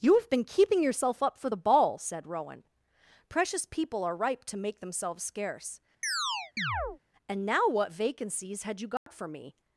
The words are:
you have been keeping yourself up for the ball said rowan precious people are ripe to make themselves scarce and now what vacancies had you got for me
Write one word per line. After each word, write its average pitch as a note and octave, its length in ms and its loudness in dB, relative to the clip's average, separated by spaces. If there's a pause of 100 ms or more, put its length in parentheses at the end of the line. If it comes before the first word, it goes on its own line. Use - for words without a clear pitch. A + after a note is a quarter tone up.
you D#4+ 160 8
have A#4 140 2
been B3 140 2
keeping F#4+ 380 4
yourself B3+ 400 2
up - 160 0
for C4+ 120 -4
the A3 100 -2
ball G#3 400 6
said D#3+ 300 -8
rowan D3 360 -8 (680)
precious F4+ 340 0
people A#3 400 -2
are F3 100 0
ripe A#3 320 -2
to - 120 -10
make G#3 240 -6
themselves F3 420 -6
scarce - 580 -8 (1500)
and G3 160 -4
now C#4 220 2
what G#3 260 0
vacancies G3+ 720 -4
had G3+ 180 -8
you A3+ 60 -8
got - 260 -8
for F3+ 140 -10
me C#3+ 280 -12 (220)